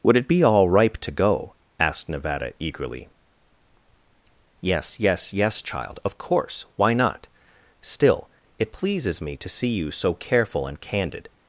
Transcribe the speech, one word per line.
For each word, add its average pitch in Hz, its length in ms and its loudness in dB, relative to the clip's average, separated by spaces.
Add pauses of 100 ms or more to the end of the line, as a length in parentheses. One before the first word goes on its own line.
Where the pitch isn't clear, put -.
"Would 117 140 6
it 123 100 0
be 175 160 4
all 104 260 6
ripe 107 280 4
to - 140 -8
go?" 92 420 0 (260)
asked 78 300 0
Nevada, 71 500 -6
eagerly. 65 500 -8 (1500)
"Yes, 90 400 -2
yes, 95 340 2
yes, 101 280 0
child; - 440 -8
of - 120 -4
course. - 480 -2 (100)
Why 208 180 4
not? - 340 0 (540)
Still, - 480 2 (300)
it - 160 -2
pleases 160 480 -2
me 73 160 -6
to - 100 -6
see - 220 0
you 85 200 -2
so 87 240 0
careful 104 540 0
and 71 120 -10
candid. - 500 -6 (200)